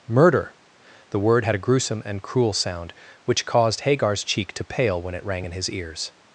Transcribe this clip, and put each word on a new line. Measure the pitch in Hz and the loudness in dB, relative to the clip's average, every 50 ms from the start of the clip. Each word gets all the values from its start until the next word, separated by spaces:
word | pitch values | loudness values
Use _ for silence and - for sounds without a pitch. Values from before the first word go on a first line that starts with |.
| _ | _
Murder! | - 113 127 156 180 143 104 - - - _ _ _ _ _ - - - - - _ | 2 4 6 8 8 6 4 -2 -4 -14 _ _ _ _ _ -20 -20 -20 -20 -12 _
The | - 104 | -2 0
word | 98 110 117 123 107 | 2 4 4 4 4
had | 110 104 | 2 -2
a | |
gruesome | 98 92 120 127 131 - - 110 107 - | 0 2 2 2 2 2 -2 -6 -6 -6
and | 104 101 98 | -8 -8 -8
cruel | - - - 131 123 110 101 | -8 -2 0 2 2 2 0
sound, | - - 101 90 85 87 85 - - - - - - _ | -2 -4 -4 -6 -8 -10 -12 -16 -20 -20 -20 -20 -8 _
which | - 117 - - | -2 -2 -2 -2
caused | - - 120 117 113 107 - | 2 4 4 4 4 0 0
Hagar's | - 139 143 135 117 104 104 - - | 0 0 2 2 2 0 0 -2 -4
cheek | - - 117 98 - - | -4 -4 -4 -4 -6 -8
to | - 104 | -10 -10
pale | _ - - 131 107 90 87 | _ -2 0 0 0 0 -2
when | 87 92 90 | -4 -6 -8
it | - - | -8 -6
rang | 101 95 90 90 | -6 -6 -4 -6
in | 90 | -6
his | 85 92 95 - | -6 -6 -6 -6
ears. | 104 98 85 82 78 - - - _ _ _ _ | -6 -8 -10 -10 -10 -10 -12 -12 _ _ _ _